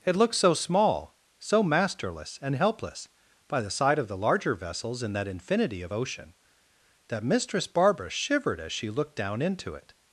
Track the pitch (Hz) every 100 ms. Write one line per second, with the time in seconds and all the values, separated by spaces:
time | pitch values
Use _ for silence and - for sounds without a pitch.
0 | - 180 233 - 185 165 - 180 208 82
1 | 76 _ _ _ - 208 180 151 190 -
2 | 95 82 - - 139 135 196 220 - -
3 | - _ _ _ _ 139 104 - 139 151
4 | 107 95 110 196 196 101 87 85 113 123
5 | 113 101 98 92 - 202 196 95 87 104
6 | 131 - 80 _ _ _ _ _ _ _
7 | - 110 117 233 - 160 - 170 190 185
8 | 90 - - 285 160 95 80 - 107 113
9 | 147 - 98 107 170 185 95 73 - _
10 | _